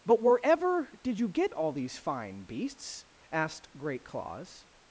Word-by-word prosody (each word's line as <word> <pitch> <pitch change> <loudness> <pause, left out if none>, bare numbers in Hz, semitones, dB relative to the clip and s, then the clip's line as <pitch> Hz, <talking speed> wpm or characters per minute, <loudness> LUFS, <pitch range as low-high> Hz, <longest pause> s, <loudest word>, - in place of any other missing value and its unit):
"But 230 +1 +7
wherever 310 +7 +5
did 245 -4 -1
you 235 -1 +2
get 355 - +1
all 155 -1 -1
these 135 -3 -5
fine 100 -6 -6
beasts?" 275 - -7 0.3
asked 160 0 -2
Great 140 -3 -6
Claus. - - -10
225 Hz, 145 wpm, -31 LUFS, -, 0.3 s, But